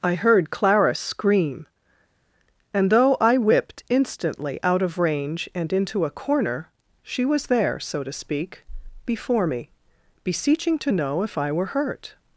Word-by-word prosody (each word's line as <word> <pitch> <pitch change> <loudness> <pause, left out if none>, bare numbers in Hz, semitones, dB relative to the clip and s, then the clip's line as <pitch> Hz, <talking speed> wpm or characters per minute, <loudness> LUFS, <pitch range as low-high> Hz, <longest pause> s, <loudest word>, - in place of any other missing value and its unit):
I 175 -1 +2
heard 200 -4 +4
Clara 200 0 +4
scream; 190 -10 0 1.0
and 195 0 +2
though 255 +4 +6
I 230 +3 +5
whipped 220 -4 +2
instantly 165 - -1
out 180 0 +2
of 180 -2 -2
range 155 0 -1
and 170 +1 -3
into 190 -2 0
a 145 - -6
corner, 290 +1 -2 0.3
she 250 -1 -3
was 295 0 0
there, 240 -5 +1
so 145 -3 -5
to 135 - -9
speak, 155 +3 -6 0.4
before 230 -5 0
me, 120 -5 -5 0.5
beseeching 310 - +1
to 280 - -1
know 155 - 0
if 215 -6 -7
I 145 0 -1
were 180 +4 -1
hurt. 280 +5 -5
190 Hz, 150 wpm, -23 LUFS, 160-240 Hz, 1.0 s, though